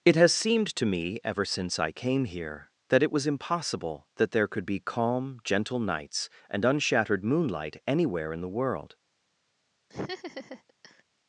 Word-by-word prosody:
It 170 - +9
has 170 0 +9
seemed 220 -3 +3
to 125 - +1
me 90 -3 -1
ever 100 -2 -1
since 90 -2 -1
I 80 -2 0
came 130 +7 0
here 80 - -9 0.2
that 130 +2 +7
it 155 - +3
was 150 -1 0
impossible 145 - -3
that - - +2
there - - +3
could - - -6
be 100 -1 -3
calm 125 +4 -2
gentle 105 +5 0
nights 90 -11 -2 0.2
and 100 +3 -1
unshattered 110 -7 +3
moonlight 110 - -1
anywhere 130 - 0
in 80 - -8
the 90 +2 -7
world. 130 - -3
115 Hz, 150 wpm, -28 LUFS, 90-140 Hz, 0.2 s, It